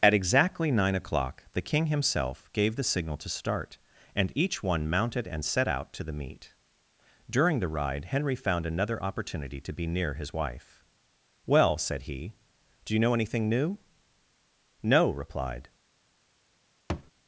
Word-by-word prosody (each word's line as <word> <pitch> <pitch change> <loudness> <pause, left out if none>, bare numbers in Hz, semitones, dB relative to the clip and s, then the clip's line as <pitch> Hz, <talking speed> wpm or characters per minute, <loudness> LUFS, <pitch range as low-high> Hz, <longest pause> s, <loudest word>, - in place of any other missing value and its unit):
At 105 0 +10
exactly 140 - +4
nine 95 -5 +3
o'clock 65 -8 -2
the - - -1
King 155 +2 +1
himself 140 - 0
gave 105 +1 +2
the 135 - -2
signal 80 - 0
to - - -9
start, - - -3 0.4
and 95 -2 +2
each 175 - 0
one 85 -5 0
mounted 115 +5 0
and 80 -3 -5
set - - +2
out - - -2
to - - -7
the 80 - -7
meet. 70 -3 -10 0.7
During 140 +5 +4
the 90 - 0
ride 70 -2 -3
Henry 140 0 0
found 90 -8 -1
another 100 +8 -1
opportunity 75 -8 -5
to - - -7
be 85 - -4
near 85 -3 -1
his 75 -1 -8
wife. 75 -6 -6 0.6
"Well," - - +6
said 70 - -2
he, 75 +7 -8 0.5
"do 110 - -2
you - - +4
know 120 +2 +4
anything 115 -1 0
new?" 140 - +1 1.0
"No," - - +6
replied 65 -2 -7
95 Hz, 155 wpm, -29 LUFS, 75-120 Hz, 1.0 s, At